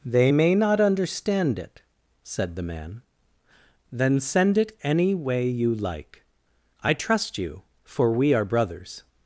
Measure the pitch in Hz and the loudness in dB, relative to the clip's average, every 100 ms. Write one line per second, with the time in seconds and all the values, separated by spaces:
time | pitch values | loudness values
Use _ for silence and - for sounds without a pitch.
0 | 127 120 127 147 165 190 214 208 208 196 | 2 4 4 4 4 4 2 4 2 2
1 | 185 - - 196 165 107 - - _ _ | -2 -4 -2 0 0 -2 -8 -18 _ _
2 | _ _ - - 90 85 85 82 78 113 | _ _ -10 -6 -4 -4 -8 -8 -10 -14
3 | _ _ _ _ _ _ _ _ _ 120 | _ _ _ _ _ _ _ _ _ -2
4 | 131 139 131 190 196 202 220 _ 143 160 | 2 2 0 2 4 2 0 _ -2 0
5 | 185 190 135 127 123 123 117 113 98 80 | 0 0 -2 -2 -2 0 0 0 -4 -6
6 | - - _ _ _ _ _ _ 127 160 | -12 -20 _ _ _ _ _ _ -4 -4
7 | - 220 - - 85 87 _ _ _ - | 0 -2 -2 -6 -8 -8 _ _ _ 0
8 | 120 113 147 120 101 117 104 82 92 - | 0 2 2 2 2 0 -2 -6 -16 -20
9 | _ _ | _ _